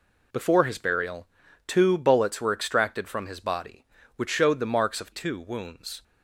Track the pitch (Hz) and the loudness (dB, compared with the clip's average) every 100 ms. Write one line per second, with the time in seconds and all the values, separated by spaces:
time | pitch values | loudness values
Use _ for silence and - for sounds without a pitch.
0 | _ _ _ - - 175 139 107 92 90 | _ _ _ -6 4 4 4 0 -2 -2
1 | 87 87 - _ _ _ - 180 185 180 | -4 -8 -16 _ _ _ -2 2 4 4
2 | 135 127 107 - 113 104 - 120 107 - | 6 6 4 0 -2 -2 0 0 0 -4
3 | 95 107 98 90 - 87 87 - _ _ | -8 -10 -10 -8 -6 -6 -8 -20 _ _
4 | _ - 120 - 151 143 113 117 110 - | _ -8 -6 2 2 2 0 0 0 -2
5 | 104 - 175 104 85 117 87 80 - - | -12 -10 -8 -8 -8 -10 -10 -14 -16 -16
6 | _ _ | _ _